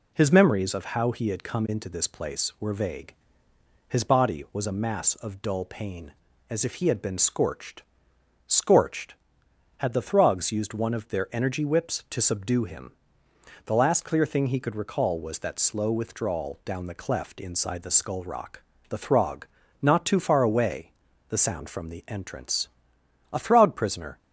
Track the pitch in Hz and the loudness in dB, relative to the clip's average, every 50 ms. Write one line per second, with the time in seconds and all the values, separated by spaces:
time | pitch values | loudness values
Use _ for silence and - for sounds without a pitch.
0 | _ _ _ - 156 139 170 190 202 156 110 95 95 95 - 98 - - - 120 | _ _ _ 2 4 8 8 8 8 8 6 2 0 -2 -2 -6 -6 -4 -2 0
1 | 117 123 113 - 120 104 95 87 _ - - 117 113 104 107 107 - 92 85 85 | 0 0 0 0 -2 -2 -2 -4 _ -4 -2 -2 0 0 -2 -4 -6 -8 -6 -6
2 | 82 - - - 85 73 69 - - - - _ 107 107 101 98 107 90 73 65 | -6 -6 -6 -8 -8 -8 -6 -6 -6 -6 -6 _ -6 -6 -2 -2 -4 -4 -4 -8
3 | - - _ _ _ _ _ _ _ _ _ _ _ _ _ _ _ _ - 123 | -12 -16 _ _ _ _ _ _ _ _ _ _ _ _ _ _ _ _ -4 -2
4 | 107 - 139 131 127 117 85 71 69 _ - 101 101 104 92 101 110 113 107 95 | 2 4 4 4 4 2 0 -6 -10 _ -6 -4 -4 -2 -2 -2 -2 -2 -4 -2
5 | - - - - - 110 98 98 - 110 95 92 92 _ - - 110 101 90 85 | -2 -2 -4 -2 -10 -10 -10 -6 -4 -4 -4 -4 -4 _ -10 -10 -8 -8 -8 -12
6 | 80 - - _ _ _ _ _ _ _ 117 107 - 120 - - 180 170 120 101 | -14 -16 -20 _ _ _ _ _ _ _ -6 -4 -4 -4 -4 0 0 0 0 0
7 | - 98 95 90 - - - - 131 85 71 _ - - - - _ _ _ _ | -2 -6 -2 0 -2 -2 2 0 0 0 0 _ -14 -18 -18 -20 _ _ _ _
8 | _ _ _ _ _ _ _ _ _ - - - - - 202 135 87 - - - | _ _ _ _ _ _ _ _ _ 0 0 0 6 8 8 8 8 4 -6 -12
9 | - - - _ _ _ _ _ _ _ _ _ _ _ _ _ - 127 110 127 | -14 -14 -20 _ _ _ _ _ _ _ _ _ _ _ _ _ -4 -2 -2 -2
10 | - - - 202 185 131 95 92 - - 110 107 107 - - 107 113 113 117 113 | -2 2 4 6 6 6 4 2 -2 -4 -2 -2 -4 -4 -4 -2 -2 -2 -2 -4
11 | 104 _ - 95 95 - - 117 123 131 131 - 151 143 151 165 165 - - - | -4 _ -2 -2 -2 -2 -2 -2 -2 -2 0 -2 -2 0 0 0 0 -2 -8 -10
12 | - _ - - - - 113 104 95 110 123 123 110 87 82 67 64 60 _ _ | -8 _ -4 -2 0 0 0 -2 0 0 2 2 0 -2 -8 -14 -14 -16 _ _
13 | _ _ _ _ _ _ _ _ _ - - - _ - 110 113 127 151 170 - | _ _ _ _ _ _ _ _ _ -20 -20 -20 _ 0 4 4 4 4 2 0
14 | - - 165 160 156 143 - 143 139 131 131 131 - 117 104 107 101 - - - | -2 -2 0 0 0 2 2 0 0 0 -2 -2 -4 -4 -6 -6 -8 -6 -2 -2
15 | 131 95 85 82 82 80 80 - - 82 78 - - - - 104 104 110 113 113 | 0 0 0 -2 -6 -8 -8 -6 -6 -8 -4 -2 -4 -2 -2 -2 -2 0 0 -2
16 | 113 - - - 123 101 87 82 73 71 67 - _ - 95 92 90 87 87 - | -4 -6 -6 -6 -4 -2 -2 -2 -4 -6 -10 -10 _ -8 -6 -6 -6 -8 -10 -8
17 | - - 131 92 90 - - - 104 90 87 - - - 87 87 - 90 - - | -4 -2 -2 -2 -2 -8 -12 -12 -12 -8 -6 -4 -4 -4 -6 -6 -4 0 0 0
18 | - - 95 92 90 90 78 - - - - - _ _ _ _ _ _ 107 107 | 2 0 -8 -6 -6 -8 -8 -10 -10 -12 -16 -20 _ _ _ _ _ _ -8 -8
19 | - - 143 120 95 73 67 - - _ _ _ _ _ _ _ - 143 156 175 | 0 4 4 4 4 2 -4 -10 -14 _ _ _ _ _ _ _ 2 4 4 4
20 | - - 202 185 - - 156 139 127 110 107 120 120 98 71 69 82 _ _ _ | 2 0 0 0 4 4 4 4 4 4 4 2 0 0 -2 -6 -10 _ _ _
21 | _ _ _ _ _ _ 110 104 - - 92 73 69 - - 95 85 82 85 85 | _ _ _ _ _ _ -2 -2 -2 -2 -2 -6 -10 -10 -10 -10 -8 -8 -10 -12
22 | _ - 113 98 90 - - 67 60 - - - - - _ _ _ _ _ _ | _ -8 -8 -8 -8 -10 -12 -14 -8 -6 -6 -6 -6 -8 _ _ _ _ _ _
23 | _ _ _ _ _ _ - - - - 226 233 214 160 - - 113 98 - 87 | _ _ _ _ _ _ -8 -8 0 6 8 8 8 6 4 -2 -4 -4 -4 -6
24 | 82 73 67 _ _ _ | -10 -12 -12 _ _ _